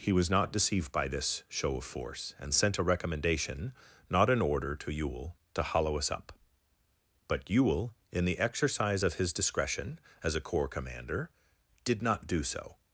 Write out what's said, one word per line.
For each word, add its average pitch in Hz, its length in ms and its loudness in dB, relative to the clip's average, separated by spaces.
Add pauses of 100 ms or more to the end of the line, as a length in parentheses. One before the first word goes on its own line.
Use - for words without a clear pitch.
He 104 100 0
was 90 200 4
not 95 200 2
deceived 98 400 0
by 71 160 0
this 67 400 -4
show 69 300 -2
of 62 60 -6
force, - 560 -8
and 73 160 -2
sent 101 240 2
a 92 40 2
recommendation 85 920 0 (340)
not 98 220 6
an 120 100 4
order 71 360 0
to - 140 -6
Ewell 73 440 -4 (180)
to - 80 -2
hollow 78 340 2
us 73 140 -2
up; - 240 -8 (920)
but 71 240 -2
Ewell, 107 420 2 (180)
in 87 140 2
the 90 140 0
exercise 104 640 0
of 92 140 2
his 90 180 0
discretion 80 680 -2 (240)
as 80 100 0
a 78 60 0
corps 71 300 0
commander, 64 600 -6 (540)
did 113 180 0
not 113 240 0
do 80 180 0
so. - 340 -8 (160)